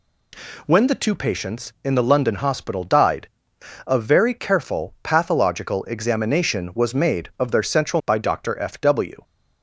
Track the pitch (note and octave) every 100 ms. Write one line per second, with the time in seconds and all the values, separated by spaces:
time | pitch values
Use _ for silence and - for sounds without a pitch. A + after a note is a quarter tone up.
0 | _ _ _ - - - - F3 C4 C4
1 | - G3 B2+ F#2 F#2+ A2+ - _ C3+ C3
2 | A#2+ D3 A#2 G2 C#3 C3 - G2 F2+ D3
3 | G#2+ D2 - _ _ _ - - - B2+
4 | A2 D#3 A#3 A#3 - F#3+ - F2 D#2+ -
5 | - D#3+ F3 D#3 F#2+ F2 G2 G2 - A2
6 | A2 A2 A2 D#3 - G2+ F2+ G2+ A#2 B2+
7 | E3 F2+ - - B2+ A2+ - D3+ D3+ E3
8 | - G#2+ G#2 D#2+ - - G2+ - C#3+ C3+
9 | F#2 - _ _ _ _